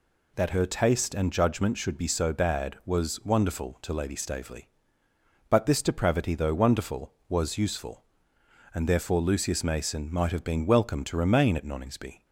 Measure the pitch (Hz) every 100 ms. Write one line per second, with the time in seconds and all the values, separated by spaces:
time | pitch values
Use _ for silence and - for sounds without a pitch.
0 | _ _ _ - 87 92 90 - 117 123
1 | - - 90 - 85 - 101 - - 76
2 | 85 - 82 78 87 71 69 - - 87
3 | 82 - 101 110 92 - 65 65 - 78
4 | 71 69 - 69 65 62 _ _ _ _
5 | _ _ _ _ _ 110 - 143 - -
6 | 90 82 85 78 78 80 113 110 - 65
7 | 71 _ _ 87 78 - 104 - - -
8 | _ _ _ _ _ _ - 85 85 87
9 | - 87 87 98 - 85 85 78 - 78
10 | 76 87 87 85 - 80 82 117 107 71
11 | 69 85 85 123 139 80 73 67 65 -
12 | 65 - _